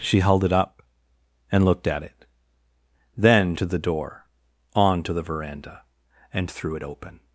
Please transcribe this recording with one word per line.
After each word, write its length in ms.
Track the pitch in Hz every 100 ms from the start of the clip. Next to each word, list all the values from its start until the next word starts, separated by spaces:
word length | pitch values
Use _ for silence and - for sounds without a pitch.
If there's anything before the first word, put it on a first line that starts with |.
She 200 | - 101
held 220 | 92 95
it 80 | 95
up 300 | 92 - _ _ _ _ _ _ _ _
and 120 | 98
looked 220 | 95 87
at 160 | 82 73
it: 240 | - _ _ _ _ _ _ _ _ _ _
then 400 | - 107 113 90 82
to 80 | 90
the 140 | 87
door 460 | 87 80 71 - _ _ _ _ _ 107
on 260 | 98 90
to 120 | 80
the 100 | 85
veranda 580 | 82 78 73 73 71 - _ _ _ _ _
and 160 | 92 90
threw 280 | - 80 78
it 80 |
open. 340 | 71 71 85 87 _